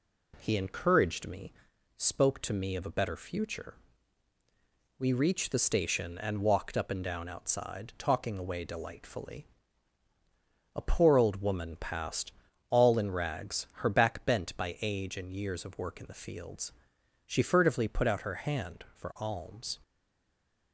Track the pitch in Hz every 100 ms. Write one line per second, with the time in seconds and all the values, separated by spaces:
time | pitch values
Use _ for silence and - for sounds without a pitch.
0 | _ _ _ - - 107 95 - 175 180
1 | 90 - 92 90 - - _ _ _ _
2 | - - 135 - - 101 95 92 87 95
3 | 95 80 - 185 220 - - - _ _
4 | _ _ _ _ _ _ _ _ _ _
5 | 131 123 156 190 - 123 - 104 87 -
6 | 87 87 107 104 104 98 - 113 - 95
7 | 90 87 85 90 - - - 92 113 -
8 | - 131 - 95 90 87 85 85 82 85
9 | - - - - - _ _ _ _ _
10 | _ _ _ _ _ _ _ - - -
11 | 165 135 110 95 98 92 82 80 - 85
12 | 80 - - - _ _ _ 123 123 113
13 | 101 90 82 82 104 - - - 120 101
14 | 117 - - 117 85 - 90 82 107 98
15 | 95 98 90 95 101 87 98 98 90 -
16 | - - - 95 85 98 - - _ _
17 | _ _ _ - - 180 165 127 110 -
18 | 123 101 104 90 - 147 87 87 - _
19 | - - 107 95 78 117 - - _ _
20 | _ _ _ _ _ _ _